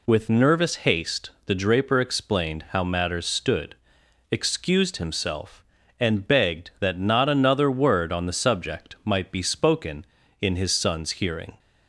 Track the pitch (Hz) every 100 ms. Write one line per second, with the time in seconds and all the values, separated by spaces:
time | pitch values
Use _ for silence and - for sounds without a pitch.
0 | - 110 110 113 135 165 170 - 139 85
1 | 80 - - _ - 92 98 120 135 131
2 | 123 - - 101 80 78 - 95 90 90
3 | 87 87 - - 131 95 - - _ _
4 | _ _ _ - - - - 185 185 -
5 | 82 - 85 76 - - _ _ _ _
6 | 117 107 95 139 92 82 - _ 95 90
7 | 98 113 139 143 131 135 143 127 143 95
8 | 82 87 87 - 127 101 80 76 - -
9 | 107 98 90 95 87 - 156 156 82 73
10 | - _ _ _ 101 90 95 - 101 80
11 | 80 - 92 82 - - _ _